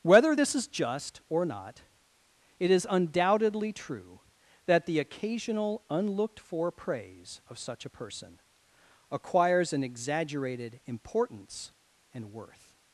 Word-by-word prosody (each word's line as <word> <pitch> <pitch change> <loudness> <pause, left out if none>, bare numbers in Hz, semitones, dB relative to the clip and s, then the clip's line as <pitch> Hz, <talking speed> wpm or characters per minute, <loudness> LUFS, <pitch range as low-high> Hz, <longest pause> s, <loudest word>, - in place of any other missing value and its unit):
Whether 215 - +9
this 290 -1 +3
is 255 - -1
just 145 -4 -4
or 165 +2 +1
not, 165 - -8 0.8
it 180 0 +1
is 185 -1 +5
undoubtedly 205 +5 +3
true 100 - -12 0.4
that 170 -2 +5
the 165 -3 +1
occasional 215 - -3
unlooked 205 +6 -1
for 170 0 -3
praise 95 - -9
of - - -16
such - - -9
a - - -12
person - - -13 0.7
acquires 175 -2 +3
an 140 -2 0
exaggerated 130 -2 -4
importance 120 - -5 0.4
and 110 -5 -12
worth. 110 0 -18
170 Hz, 120 wpm, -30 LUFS, 135-210 Hz, 0.8 s, Whether